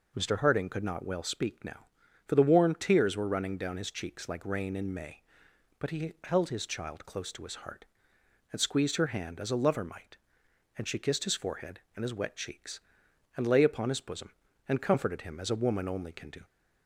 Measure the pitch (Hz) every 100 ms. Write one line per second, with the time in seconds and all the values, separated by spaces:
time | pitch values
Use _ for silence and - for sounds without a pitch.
0 | _ 110 - 104 143 113 92 104 101 87
1 | 90 90 - - 117 - - - - _
2 | _ _ - 143 139 170 170 160 - 190
3 | 104 101 104 98 95 95 92 90 98 -
4 | 87 - - 85 98 98 95 95 98 90
5 | 76 - _ _ _ _ _ _ 143 160
6 | 160 - - 180 170 110 - - 80 78
7 | - 98 90 - 87 - - - - _
8 | _ _ _ _ _ - - 139 143 -
9 | 160 107 82 85 104 123 139 139 87 -
10 | _ - _ _ _ _ _ - 107 113
11 | - 139 190 - 92 - 85 90 _ -
12 | 120 110 98 - - - - - _ _
13 | _ _ _ - 120 127 151 151 117 135
14 | - - - _ _ _ - 135 - 185
15 | 104 87 90 80 98 110 120 101 92 95
16 | 85 - 78 - - _ _ _